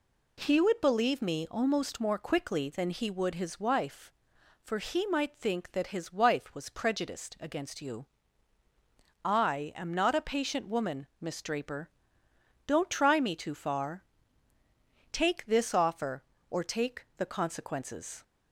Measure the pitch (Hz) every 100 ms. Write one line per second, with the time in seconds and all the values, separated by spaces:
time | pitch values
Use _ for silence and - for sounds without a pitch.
0 | _ _ _ - - 294 381 453 285 226
1 | 240 277 190 160 160 214 262 285 269 -
2 | 214 208 - 349 - 170 139 - 175 175
3 | 220 185 185 170 175 - 214 262 139 -
4 | - _ _ _ _ _ - 220 - 349
5 | 415 320 196 _ 220 180 - 190 180 190
6 | 165 185 240 160 - 143 - - 233 202
7 | 160 87 - - 156 156 139 - 139 113
8 | 139 _ _ _ _ _ _ _ _ _
9 | _ _ 175 214 202 143 147 - 170 180
10 | 208 302 302 277 - 285 190 233 208 139
11 | 139 _ 165 - - 147 143 143 165 _
12 | _ _ _ _ _ _ - 294 381 -
13 | 277 311 240 160 - 147 151 139 139 180
14 | _ _ _ _ _ _ _ _ _ _
15 | _ - 330 349 - 220 226 185 165 -
16 | 139 131 _ _ _ 180 165 226 247 -
17 | _ _ 180 - 165 - - 143 - 101
18 | - - _ _ _